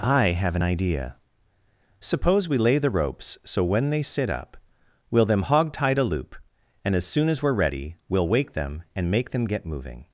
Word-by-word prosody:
"I 125 -6 +4
have 90 0 -1
an 90 - +1
idea. 85 -7 -2 0.8
Suppose 175 - +2
we 145 - +1
lay 120 +5 +4
the 145 -1 +1
ropes - - -1
so 90 - +1
when 110 +10 +1
they 150 0 0
sit - - +1
up - - -6 0.5
we'll 115 -1 +5
them 105 -2 +2
hog 150 - +2
tied 135 -2 +1
a 135 - +4
loop, 120 - -4 0.5
and 100 -1 +1
as 90 0 +1
soon 150 - +2
as 160 -4 0
we're 145 -1 +2
ready 75 - -2
we'll 90 -2 +1
wake 130 +6 +1
them 75 +2 -6
and 90 -2 -2
make 120 +5 0
them 125 -2 -1
get 105 -4 -3
moving." 65 -6 -10
105 Hz, 200 wpm, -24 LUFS, 85-140 Hz, 0.8 s, we'll